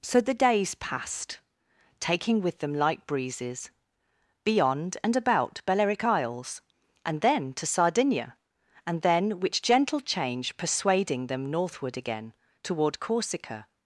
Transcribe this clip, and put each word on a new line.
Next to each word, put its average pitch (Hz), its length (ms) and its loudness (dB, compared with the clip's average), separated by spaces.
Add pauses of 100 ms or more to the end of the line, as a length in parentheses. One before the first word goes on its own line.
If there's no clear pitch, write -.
So - 180 2
the 254 140 0
days 233 420 2
passed, - 640 -8 (600)
taking 208 420 0
with 180 180 -2
them 147 140 -2
light 147 320 0
breezes 127 640 -6 (720)
beyond 165 600 2
and 233 120 2
about 233 500 2
Balearic 202 380 2
Isles, 127 580 -2 (420)
and 156 180 -2
then 220 320 2
to - 120 -8
Sardinia, 170 720 2 (500)
and 170 160 -2
then 180 380 2
which - 220 0
gentle 269 380 4
change 127 580 -4
persuading 170 720 0
them 131 220 -4
northward 160 480 -4
again 113 360 -6 (300)
toward 151 360 0
Corsica. 175 680 -6 (200)